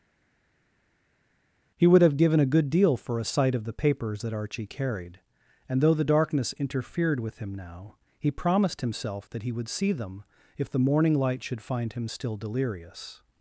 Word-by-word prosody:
He 175 - +5
would 180 0 +9
have 155 -5 +6
given 160 -1 +5
a 145 - +5
good 145 +1 +3
deal 170 -5 +4
for 115 -1 -5
a 115 - -4
sight 130 0 +1
of 110 -3 -4
the 115 - -6
papers 115 -8 -1
that 115 -1 -5
Archie 105 0 -6
carried, 100 -9 -6 0.5
and 130 +1 0
though 160 +1 +6
the 155 -1 0
darkness 150 -3 +2
interfered 140 +2 -2
with 115 +2 -7
him 100 -3 -8
now, 95 +2 -14 0.2
he 145 -1 0
promised 180 +2 0
himself 105 -4 -5
that 115 -2 -8
he 125 - -4
would 115 0 -6
see 195 +1 0
them 100 - -7 0.3
if 140 - -4
the 135 - -2
morning 150 +4 +4
light 130 -3 -1
should 120 -4 -6
find 120 -3 -5
him 120 -2 -5
still 115 0 -6
delirious. 110 -4 -6
130 Hz, 185 wpm, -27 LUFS, 110-150 Hz, 0.5 s, would